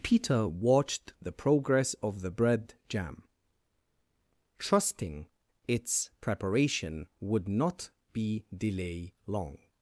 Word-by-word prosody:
Peter 135 Hz, -, +4 dB
watched 125 Hz, -, +2 dB
the -, -, -8 dB
progress 135 Hz, -2 st, +3 dB
of 100 Hz, -2 st, -3 dB
the 95 Hz, 0 st, -5 dB
bread 115 Hz, +3 st, +2 dB
jam, 95 Hz, -9 st, -5 dB, 1.3 s
trusting 200 Hz, -, +1 dB, 0.4 s
its 120 Hz, 0 st, +1 dB
preparation 95 Hz, -, 0 dB
would 100 Hz, -1 st, -1 dB
not 150 Hz, -, -1 dB, 0.2 s
be 110 Hz, -1 st, -2 dB
delay 90 Hz, -3 st, -4 dB
long. 95 Hz, -9 st, -5 dB
110 Hz, 100 wpm, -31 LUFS, 95-130 Hz, 1.3 s, Peter